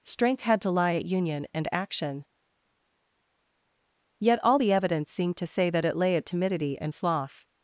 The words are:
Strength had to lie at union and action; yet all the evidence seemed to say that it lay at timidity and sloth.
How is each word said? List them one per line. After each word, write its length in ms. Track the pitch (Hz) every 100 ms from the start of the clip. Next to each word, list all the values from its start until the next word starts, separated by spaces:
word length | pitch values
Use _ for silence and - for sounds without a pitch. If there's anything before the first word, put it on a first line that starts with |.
Strength 400 | - - 240 262
had 180 | 226 220
to 100 | 196
lie 240 | 180 175
at 100 | 175
union 420 | 170 185 170 147 143
and 140 | 151 156
action; 540 | 175 196 - 147 139 143 _ _ _ _ _ _ _ _ _ _ _ _ _ _ _ _ _ _ _
yet 200 | 214 233
all 160 | 233 277
the 160 | 220
evidence 380 | 190 185 160 151
seemed 260 | - 180 175
to 80 | 175
say 240 | - 180
that 140 | 165
it 120 | 160 160
lay 200 | 185 170
at 100 | -
timidity 520 | 175 185 185 143 139
and 160 | 151
sloth. 540 | - 180 160 139 - _ _